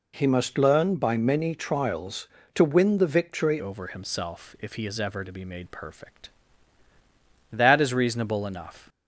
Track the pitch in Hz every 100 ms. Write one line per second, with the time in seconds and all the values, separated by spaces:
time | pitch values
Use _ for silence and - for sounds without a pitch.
0 | _ - 139 127 - - 139 147 180 175
1 | 120 113 117 151 165 160 - 143 131 82
2 | 92 - - - _ - 160 165 202 202
3 | 175 160 170 - 156 151 98 101 90 92
4 | 95 - 87 85 - - 104 - 107 113
5 | 101 98 95 95 92 90 87 - 78 -
6 | - _ - _ _ _ _ _ _ _
7 | _ _ _ _ _ 110 120 147 139 127
8 | 120 117 110 104 101 90 80 - - _